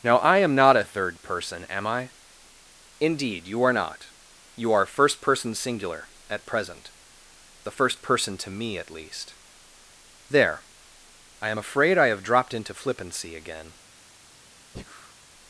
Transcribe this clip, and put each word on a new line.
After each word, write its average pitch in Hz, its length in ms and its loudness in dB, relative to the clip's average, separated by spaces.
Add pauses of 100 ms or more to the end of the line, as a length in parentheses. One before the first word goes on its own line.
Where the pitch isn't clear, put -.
Now 120 140 6
I 165 220 6
am 160 160 2
not 135 220 8
a 104 60 2
third 92 380 -6
person, 87 440 -8
am 98 220 -6
I?" 123 260 -6 (880)
"Indeed, 135 460 -2
you 110 160 -2
are 127 100 4
not. 87 400 -4 (440)
You 113 160 0
are 101 140 4
first - 340 2
person 127 320 -2
singular, 101 560 -8 (220)
at 104 160 -8
present, 90 460 -8 (720)
the 107 60 -8
first - 300 0
person 110 380 -2
to - 120 -12
me 104 280 -8
at 82 120 -12
least. 80 460 -16 (920)
There, 120 380 2 (760)
I 107 80 -6
am 110 80 -4
afraid 151 420 2
I 143 100 6
have 101 200 -2
dropped 123 240 2
into 107 220 -8
flippancy 90 600 -8
again." 80 380 -16 (1800)